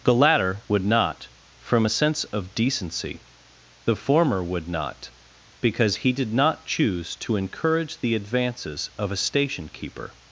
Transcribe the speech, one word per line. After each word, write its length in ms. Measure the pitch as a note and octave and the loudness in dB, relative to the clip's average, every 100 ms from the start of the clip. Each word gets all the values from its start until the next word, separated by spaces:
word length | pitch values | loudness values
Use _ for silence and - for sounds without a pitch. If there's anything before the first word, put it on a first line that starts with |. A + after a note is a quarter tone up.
The 120 | - | 4
latter 480 | A#2+ D3 D#3 F#2 G2 - | 6 6 4 2 -2 0
would 160 | G#2 | 0
not, 460 | F#2+ A2+ F2 D2 - - - - | 4 2 2 -2 -16 -20 -20 -20
from 280 | - A#2 | 0 2
a 60 | A2 | 4
sense 340 | - D3+ D3+ - | 2 0 0 -4
of 280 | A2 F#2 | -6 -4
decency; 680 | - A#2+ - F2 - D2+ - - - - - - - - | -2 0 0 -6 -6 -8 -10 -16 -20 -20 -20 -20 -6 -2
the 100 | G#2 | -2
former 480 | - D3+ D#3+ G2 | 2 4 4 0
would 240 | F2 F2+ E2 | -2 -4 -2
not, 420 | E2 C#2+ - - - - - - - | -4 -4 -8 -18 -20 -20 -20 -20 -2
because 380 | A#2 A2 A2 - | -2 2 0 2
he 140 | C3 | 0
did 200 | B2+ A#2+ | 0 0
not 340 | A2+ D3 - - | 2 2 0 -6
choose 500 | - C3 F2 E2+ - | 0 0 0 -6 -10
to 200 | - G#2 | -2 0
encourage 640 | F#2+ - D#3+ D#3+ D#3+ - | 0 -2 0 0 -2 -4
the 140 | A#2+ | -2
advances 760 | A2 G2+ B2 B2 A#2+ E2 D2+ - - | -2 0 -2 -2 -4 -10 -8 -10 -6
of 140 | G2+ | -4
a 40 | G2 | -2
station 540 | - C#3+ C#3+ - D#2 | -2 0 -2 -4 -10
keeper. 440 | - - - A1 - - | -10 -10 -10 -14 -16 -20